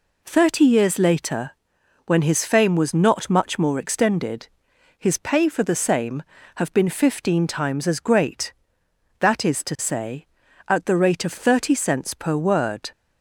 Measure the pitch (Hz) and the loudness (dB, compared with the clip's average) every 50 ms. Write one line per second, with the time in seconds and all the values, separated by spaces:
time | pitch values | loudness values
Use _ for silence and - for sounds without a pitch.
0 | _ _ _ _ _ - - 311 339 320 - - 302 262 233 220 208 190 - - | _ _ _ _ _ -2 2 2 2 4 4 4 4 6 6 4 4 2 2 2
1 | 185 175 170 156 - - 143 117 123 139 _ _ _ _ _ _ _ _ _ _ | 2 2 2 2 -2 -6 -6 -6 -6 -8 _ _ _ _ _ _ _ _ _ _
2 | _ - 170 165 151 156 160 - - - - 220 220 196 180 165 156 147 - 165 | _ 0 2 2 2 2 0 -2 0 2 2 4 4 4 2 0 0 0 0 2
3 | 175 220 - - - - 185 185 - - - - 165 147 143 135 - - - - | 2 2 2 0 -2 0 0 0 0 0 -4 -2 -2 0 -2 -4 -6 -6 -2 0
4 | 233 214 202 170 131 110 113 117 - _ _ _ _ _ _ _ _ _ _ _ | 0 0 0 -2 -4 -6 -8 -10 -12 _ _ _ _ _ _ _ _ _ _ _
5 | - 196 170 - _ - 285 302 339 320 - - 214 - 175 - - - 180 127 | -2 -2 -2 -2 _ -2 0 0 0 0 -2 -2 -4 -2 -2 -4 0 -2 -2 -2
6 | 117 117 127 143 - _ - - - - _ - 175 - _ 202 190 185 - - | -2 -6 -8 -10 -12 _ -20 -20 -20 -20 _ -6 -6 0 _ 0 0 0 0 2
7 | 294 277 - - - - 175 170 170 160 - - 151 139 135 143 143 175 160 143 | 0 0 0 0 -2 0 0 0 0 -2 -2 -4 -4 -2 -2 -2 -2 -2 -4 -2
8 | _ - 233 214 160 - - - - - _ _ _ _ _ _ _ _ _ _ | _ 2 2 2 2 0 -4 -10 -12 -12 _ _ _ _ _ _ _ _ _ _
9 | _ _ _ _ - 196 220 - - 175 139 - - - 151 - - - 151 117 | _ _ _ _ 0 0 0 2 -2 -2 -2 -2 -6 -8 -8 -8 -6 -6 -6 -6
10 | 110 110 123 147 _ _ _ _ _ _ _ _ - - 196 185 _ - 190 175 | -6 -8 -10 -12 _ _ _ _ _ _ _ _ -4 -2 -2 -2 _ 0 2 2
11 | 185 185 175 - - 170 - - - 247 247 247 - - 285 - - - 143 131 | 2 2 2 0 -4 -8 -8 -2 0 2 2 2 2 -2 -2 -2 0 -2 -2 -2
12 | - - - _ - 165 156 151 156 190 202 165 123 110 104 104 - - _ _ | -4 -10 -12 _ -6 -4 -4 -2 0 0 0 0 0 -2 -6 -8 -12 -16 _ _
13 | _ _ _ _ | _ _ _ _